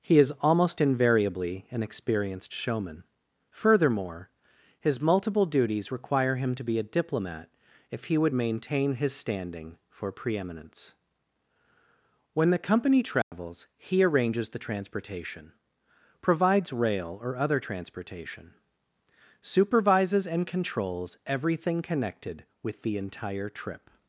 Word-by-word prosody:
He 165 - +5
is 145 -1 +8
almost 170 +3 +4
invariably 105 -9 +2
an 120 -3 -3
experienced 105 -3 -3
showman. 95 -8 -5 0.5
Furthermore, 110 - +3 0.5
his 145 -5 0
multiple 195 +7 +3
duties 120 - 0
require 130 +1 0
him 130 -1 -2
to 135 - -9
be 115 -1 -1
a - - -1
diplomat 105 - -4 0.4
if - - -9
he 165 -3 +1
would 155 -3 +2
maintain 125 +3 -1
his 140 0 -1
standing 90 - -6
for 100 - -7
preeminence. 90 -9 -7 1.4
When 160 +3 +4
the 180 - +3
company 250 +7 +4
travels, 85 - -4
he 190 0 +2
arranges 120 - +2
the - - -9
transportation, 100 -6 -8 0.7
provides 185 -1 +3
rail 100 -8 -1
or 125 +1 -5
other 140 0 +1
transportation, 90 -3 -11 0.9
supervises 195 -2 +4
and 170 +1 -1
controls 95 - -4
everything 165 +4 -1
connected 140 - -5 0.2
with - - -7
the 110 -2 -2
entire 100 0 -6
trip. - - -11
125 Hz, 115 wpm, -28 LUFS, 100-165 Hz, 1.4 s, is